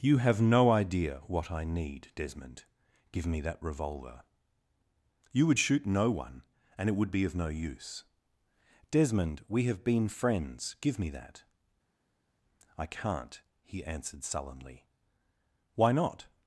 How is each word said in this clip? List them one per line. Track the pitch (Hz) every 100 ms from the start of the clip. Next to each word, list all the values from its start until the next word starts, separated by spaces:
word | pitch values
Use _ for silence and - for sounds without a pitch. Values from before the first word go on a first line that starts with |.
"You | 131 139
have | 123 107
no | 113 120 123
idea | 110 95 90 78 69 -
what | 87 80
I | 82
need, | 80 85 76 71 -
Desmond. | - 73 71 65 64 _ _ _ _ _
Give | 90 82
me | 80
that | 82 -
revolver." | 82 73 76 73 64 60 _ _ _ _ _ _ _ _ _ _ _
"You | 123
would | 160 139
shoot | - 143 104
no | 98 113
one, | 90 62 65 _ _ _ -
and | 98
it | 101
would | 104
be | 95 95
of | 87
no | 82
use." | 78 80 - - - _ _ _ _ _ _ _ _ _
"Desmond, | 151 147 107 85 73 -
we | 113
have | 123 95
been | 117 117 107
friends; | - 123 101 71 60 - -
give | 143 117
me | 82
that." | 69 - - _ _ _ _ _ _ _ _ _ _ _ _ _ -
"I | 78
can't," | - 110 80 60 - _ _
he | _ 95
answered | 73 78 - 73
sullenly. | - 76 69 65 65 62 _ _ _ _ _ _ _ _ _ -
"Why | 113
not?" | 131 175 - - _